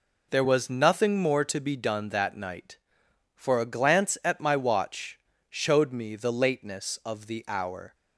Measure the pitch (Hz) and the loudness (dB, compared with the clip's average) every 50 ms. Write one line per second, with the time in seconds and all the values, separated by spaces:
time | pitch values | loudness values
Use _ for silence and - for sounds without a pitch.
0 | _ _ _ _ _ _ - 135 131 135 131 131 117 - 127 127 143 165 185 - | _ _ _ _ _ _ 0 0 4 4 2 2 2 -4 0 4 4 4 6 4
1 | 220 208 202 196 180 156 143 147 147 - - 151 135 143 143 127 113 117 107 107 | 2 2 2 2 2 2 2 2 0 0 -4 -4 -4 -4 -6 -2 -2 -2 -2 -2
2 | 104 104 104 101 98 95 - 101 101 92 90 87 _ - - _ _ _ _ _ | -4 -2 0 0 0 0 -2 -8 -8 -8 -8 -10 _ -20 -20 _ _ _ _ _
3 | _ _ _ _ _ _ _ _ - 135 131 117 117 117 117 117 131 143 165 190 | _ _ _ _ _ _ _ _ 0 0 2 2 0 -2 -2 2 4 6 6 4
4 | 202 - - - - 175 170 - 156 151 147 139 127 123 110 98 - - - - | 4 0 -6 -2 -2 -4 -4 -2 0 0 0 2 2 2 2 0 0 -4 -8 -14
5 | - - - _ _ _ _ _ _ _ - - - - 147 151 151 135 127 120 | -14 -14 -16 _ _ _ _ _ _ _ -8 -6 0 4 4 4 4 2 -2 -8
6 | 113 107 107 101 120 120 120 120 131 131 131 - - 104 98 98 - - - - | -8 -8 -10 -4 -4 -4 0 2 2 0 0 -2 -8 -12 -10 -8 -8 -8 -10 -8
7 | _ 113 110 110 107 104 113 113 - - 104 95 92 90 92 92 92 92 _ _ | _ -8 -8 -8 -8 -10 -10 -8 -8 -6 -6 -4 -4 -6 -8 -10 -14 -16 _ _
8 | _ _ _ | _ _ _